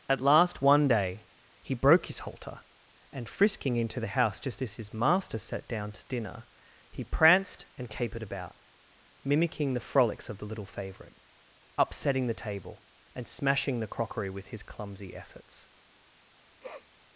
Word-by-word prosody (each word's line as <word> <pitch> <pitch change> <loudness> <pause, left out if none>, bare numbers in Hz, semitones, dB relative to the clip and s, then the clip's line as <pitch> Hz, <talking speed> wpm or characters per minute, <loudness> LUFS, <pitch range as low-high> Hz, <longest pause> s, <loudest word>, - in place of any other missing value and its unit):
At 135 -1 +1
last 155 +6 +5
one 145 +1 +6
day 100 -4 0 0.4
he - - -4
broke - - +5
his - - -2
halter, - - -11 0.5
and 125 -4 -8
frisking 195 - +2
into 115 +1 -1
the 115 - -5
house 110 -6 +2
just 135 -1 -6
as 125 - -4
his 110 -1 -9
master 130 - +1
sat - - -2
down 105 -3 -5
to - - -12
dinner, 120 -6 -6 0.5
he - - -7
pranced 180 +5 +5
and 125 -3 -8
capered 115 0 -5
about, 95 -4 -9 0.7
mimicking 145 -1 +1
the 125 - -1
frolics 120 -3 +1
of 105 - -7
the 105 - -9
little 105 -1 -8
favourite, 95 -1 -10 0.6
upsetting 130 -3 +3
the 115 - -1
table 100 -4 -9 0.3
and 125 - -8
smashing 135 -2 +1
the 110 - -4
crockery 110 -3 -4
with 95 0 -10
his 110 - -7
clumsy 100 -2 -11
efforts. - - -12
115 Hz, 155 wpm, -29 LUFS, 105-135 Hz, 0.7 s, one